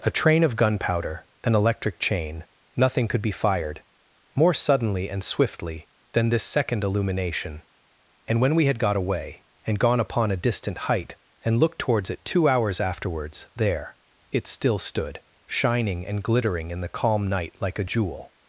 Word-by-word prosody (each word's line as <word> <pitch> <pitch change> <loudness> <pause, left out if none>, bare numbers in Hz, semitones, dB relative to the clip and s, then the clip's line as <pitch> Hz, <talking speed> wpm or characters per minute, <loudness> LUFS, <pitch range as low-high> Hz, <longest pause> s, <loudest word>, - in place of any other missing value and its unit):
A - - +1
train 160 0 +5
of 145 -8 +2
gunpowder, 100 -8 -1 0.2
an 115 - +2
electric 110 -2 +1
chain, 80 -4 -1 0.3
nothing 125 -2 +2
could 120 - -1
be 105 -1 -2
fired, 75 -3 -2 0.5
more 165 +6 +5
suddenly 110 - +2
and 100 -1 -3
swiftly, 80 -2 -1 0.2
than 115 0 +2
this 115 -1 +2
second 120 -8 +2
illumination; 95 -5 -2 0.6
and 115 +1 +1
when 135 +5 +3
we 160 -3 +4
had 140 -4 +1
got 105 -4 +1
away, 95 -2 -4 0.2
and 105 -2 -1
gone 120 +2 +3
upon 115 -1 0
a 95 -2 -3
distant - - 0
height, - - -2 0.3
and 115 0 +1
looked 160 +3 +2
towards 110 -7 0
it - - -8
two 170 -4 +4
hours 110 -9 +2
afterwards, 80 -5 -4
there - - -2 0.3
it - - -1
still - - +4
stood, - - -1 0.3
shining 105 -7 0
and 105 0 -5
glittering 110 -8 0
in 85 +1 -7
the 85 - -6
calm 105 -3 0
night 95 -4 -3
like 95 +1 -4
a 100 - -1
jewel! 100 -1 -3
105 Hz, 170 wpm, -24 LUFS, 90-120 Hz, 0.6 s, train